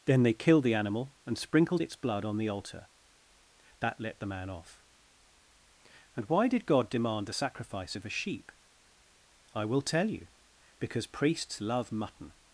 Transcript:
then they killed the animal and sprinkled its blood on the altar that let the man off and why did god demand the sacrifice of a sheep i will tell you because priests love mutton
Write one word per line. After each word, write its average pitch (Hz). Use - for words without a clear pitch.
then 131
they 117
killed 160
the 120
animal 107
and 120
sprinkled 165
its -
blood 107
on 107
the 110
altar 101
that 117
let 110
the 107
man 95
off 87
and 110
why 202
did 247
god 127
demand 113
the 104
sacrifice 104
of 101
a 107
sheep -
i 107
will 127
tell 180
you 87
because 110
priests -
love 117
mutton 107